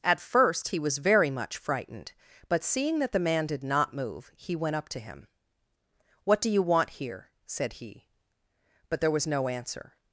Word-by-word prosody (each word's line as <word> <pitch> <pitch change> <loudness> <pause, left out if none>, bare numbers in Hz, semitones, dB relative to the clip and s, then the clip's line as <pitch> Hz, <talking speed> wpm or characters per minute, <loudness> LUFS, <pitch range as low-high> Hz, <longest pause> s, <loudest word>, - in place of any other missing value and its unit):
At 175 0 +4
first 245 -10 +3
he 180 - -2
was 150 -2 0
very 195 +2 +6
much 125 -4 -6
frightened, - - -6 0.4
but 170 -1 +1
seeing 295 - 0
that 270 -3 -1
the 195 - +2
man 165 -2 +1
did 150 -3 -5
not 140 -1 +1
move, 135 0 -8
he 180 - -6
went 160 -2 -2
up 155 0 -7
to 130 - -6
him. 110 -3 -15 1.0
'What 210 +1 +4
do 230 - +1
you 200 -2 +3
want 170 -3 +1
here?" 125 -4 -9
said - - -4
he. - - -16 0.8
But - - -3
there 160 -1 +3
was 155 0 0
no 140 -4 0
answer. 125 -1 -7
160 Hz, 190 wpm, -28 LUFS, 140-185 Hz, 1.0 s, very